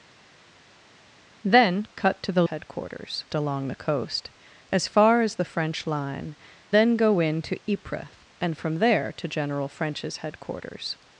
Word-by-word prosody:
Then 210 -2 +6
cut 190 -2 +1
to 195 - -2
the 180 -1 +4
headquarters 155 -2 -8
along 140 -3 -2
the - - -6
coast, 145 -6 -3 0.4
as 190 -2 +2
far 225 +3 +7
as 220 -3 0
the 180 - -1
French 160 -1 -3
line, 150 0 -5 0.4
then 225 +3 +6
go 215 -3 +4
in 160 0 +1
to - - -5
Ypres 200 - -4 0.3
and 175 -3 -1
from 160 +1 -3
there 225 +4 +3
to 170 - -6
General 145 -2 -3
French's 150 +1 -5
headquarters. - - -8
165 Hz, 140 wpm, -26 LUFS, 150-205 Hz, 0.4 s, far